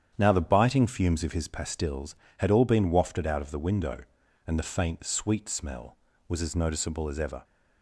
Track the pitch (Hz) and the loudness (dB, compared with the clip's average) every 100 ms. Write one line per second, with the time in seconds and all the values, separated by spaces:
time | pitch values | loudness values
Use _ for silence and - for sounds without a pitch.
0 | _ - 104 92 80 98 120 135 120 - | _ 2 4 4 4 4 6 4 2 2
1 | 90 80 78 82 - - 76 - 82 67 | 2 2 -2 -4 -6 -8 -10 -4 -4 -4
2 | 73 - _ - 98 107 120 113 92 87 | -10 -16 _ -4 2 4 4 4 4 2
3 | - - 78 73 73 76 82 104 76 - | 2 -4 -4 -4 -6 -6 -2 -2 -4 -8
4 | - _ _ _ - 80 - - 85 82 | -14 _ _ _ -6 -4 -4 -2 -2 -4
5 | - - 104 107 - - 76 62 60 _ | -8 -6 -2 -4 -4 -10 -8 -10 -14 _
6 | _ _ _ 85 82 87 82 78 - 80 | _ _ _ -4 -2 0 0 -2 -6 -4
7 | 78 71 73 67 _ _ _ _ | -6 -4 -6 -8 _ _ _ _